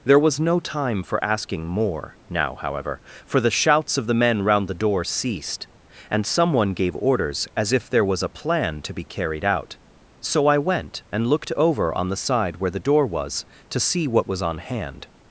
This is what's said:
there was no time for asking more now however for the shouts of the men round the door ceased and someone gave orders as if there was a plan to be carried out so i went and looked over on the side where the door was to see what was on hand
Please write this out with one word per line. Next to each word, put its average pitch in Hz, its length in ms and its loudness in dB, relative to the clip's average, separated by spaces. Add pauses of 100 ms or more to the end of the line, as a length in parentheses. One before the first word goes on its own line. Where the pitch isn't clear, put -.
there 139 160 8
was 147 200 4
no 170 200 2
time 131 440 -2
for - 200 -2
asking 101 440 -2
more 90 500 -2 (100)
now 73 280 -2
however 71 460 -6 (220)
for - 160 0
the 113 120 4
shouts 151 480 2
of 113 80 -4
the 117 80 2
men 117 260 2
round 101 260 4
the 90 140 -6
door 101 220 2
ceased - 640 -6 (420)
and 107 160 0
someone 139 480 2
gave 90 220 0
orders 98 600 0
as 110 160 0
if 123 160 0
there 113 180 2
was 95 180 0
a 90 120 -6
plan 117 460 -2
to 85 140 -12
be 85 100 -8
carried 80 400 -4
out 98 320 -2 (420)
so 147 280 0
i 147 100 6
went 147 540 -2
and 117 160 0
looked 135 240 0
over 120 420 2
on 92 160 0
the 95 80 -2
side 101 400 -2
where 90 140 0
the 90 160 -4
door 147 180 4
was 76 400 -4 (240)
to 127 100 -4
see 165 280 -2
what 113 200 2
was 95 140 -2
on 82 160 -2
hand 82 500 -8 (240)